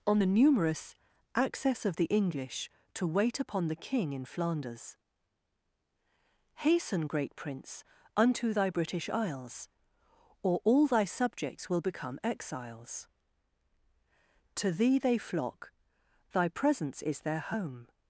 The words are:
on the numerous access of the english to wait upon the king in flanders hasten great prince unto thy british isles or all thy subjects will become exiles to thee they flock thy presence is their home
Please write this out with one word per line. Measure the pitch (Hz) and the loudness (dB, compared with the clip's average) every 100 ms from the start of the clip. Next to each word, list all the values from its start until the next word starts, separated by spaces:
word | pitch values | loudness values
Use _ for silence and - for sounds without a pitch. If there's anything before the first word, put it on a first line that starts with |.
| - | 4
on | 208 | 4
the | 185 | 4
numerous | 202 285 254 165 156 - - _ _ _ | 6 6 6 2 0 -8 -20 _ _ _
access | - 262 - 269 247 | -2 0 0 -2 0
of | 202 | -2
the | 170 | -2
english | 170 214 190 143 131 - - _ _ | 0 2 0 -2 -8 -10 -12 _ _
to | - 175 | -4 -2
wait | 175 233 - | 0 0 -2
upon | 262 196 170 | -4 -2 -2
the | |
king | 160 - 262 156 | -4 -4 -2 -2
in | 135 | -4
flanders | 131 - 170 160 127 117 - - _ _ _ _ _ _ _ _ _ _ _ _ _ _ _ - | -6 -4 -2 -2 -4 -10 -14 -20 _ _ _ _ _ _ _ _ _ _ _ _ _ _ _ -2
hasten | 294 339 - 180 151 | 4 4 2 -2 0
great | 156 139 | -2 -2
prince | - 151 135 - - - _ _ | -6 -8 -8 -12 -18 -20 _ _
unto | - 240 233 233 | 4 4 4 0
thy | 208 190 | 2 0
british | 175 160 175 - | 0 -2 -4 -4
isles | 233 214 135 123 - - _ _ _ _ _ _ _ | -2 -2 -4 -10 -14 -18 _ _ _ _ _ _ _
or | - 262 214 | -2 2 4
all | 262 302 | 4 6
thy | 233 196 | 4 0
subjects | - 247 - 147 - - | -2 -2 -2 -6 -6 -2
will | 175 | -2
become | 185 - 131 135 226 | -2 -6 -8 -4 -4
exiles | - - 135 120 113 117 - - _ _ _ _ _ _ _ _ _ _ _ _ _ _ - | -6 -8 -8 -8 -12 -14 -16 -16 _ _ _ _ _ _ _ _ _ _ _ _ _ _ -4
to | 196 | -2
thee | 165 240 262 | 2 4 4
they | 254 240 | 4 0
flock | - 170 123 - - _ _ _ _ _ _ | 0 -2 -2 -6 -20 _ _ _ _ _ _
thy | 190 175 | 0 0
presence | - 285 294 143 - | 2 2 2 -2 -4
is | - 143 | -4 -4
their | 151 156 | -4 -4
home | - 220 170 123 117 _ | -4 -4 -6 -8 -16 _